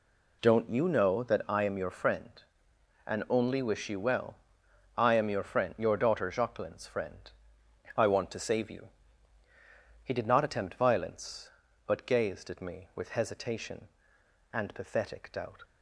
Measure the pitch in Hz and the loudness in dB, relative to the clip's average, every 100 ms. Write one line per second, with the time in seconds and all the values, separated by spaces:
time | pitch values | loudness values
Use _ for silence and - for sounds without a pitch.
0 | _ _ _ _ 117 113 113 120 180 139 | _ _ _ _ 6 6 4 0 2 4
1 | 98 101 123 104 - 104 104 98 92 - | 4 4 2 0 2 0 0 -2 -4 0
2 | 135 98 - - _ _ _ _ _ _ | 0 0 -6 -20 _ _ _ _ _ _
3 | - 107 - 123 123 135 123 101 - 98 | -6 -4 0 2 2 0 -2 -4 -4 -4
4 | 110 120 - - _ _ _ _ _ - | 0 -2 -4 -16 _ _ _ _ _ 0
5 | 117 113 107 101 - 120 90 - 110 104 | 4 4 2 -2 -2 -2 -2 0 0 2
6 | 120 107 92 104 117 - 85 90 - 104 | 2 2 -2 -2 -4 -4 -12 -12 -10 -8
7 | 80 95 - - - _ _ _ - - | -8 -12 -20 -20 -20 _ _ _ -6 2
8 | 110 98 90 98 - 110 107 90 95 _ | 4 4 0 -8 -2 -2 -2 -12 -18 _
9 | _ _ _ _ _ - - - - - | _ _ _ _ _ -20 -20 -20 -20 -18
10 | - 120 107 127 147 123 95 - 127 107 | -4 -2 4 4 4 -4 -6 2 4 4
11 | 85 - - - - _ _ _ - 104 | -2 -10 -14 -14 -18 _ _ _ -4 -4
12 | - 123 107 87 - - 92 85 92 - | 2 2 2 -4 -10 -10 -8 -10 -12 -10
13 | 92 - 107 98 123 113 - - - _ | -6 -4 -4 -6 -6 -6 -8 -12 -16 _
14 | _ _ _ _ _ 117 101 - 95 117 | _ _ _ _ _ -6 -6 -8 -2 -2
15 | 98 - - - 87 - - _ | -2 -10 -12 -10 -10 -14 -20 _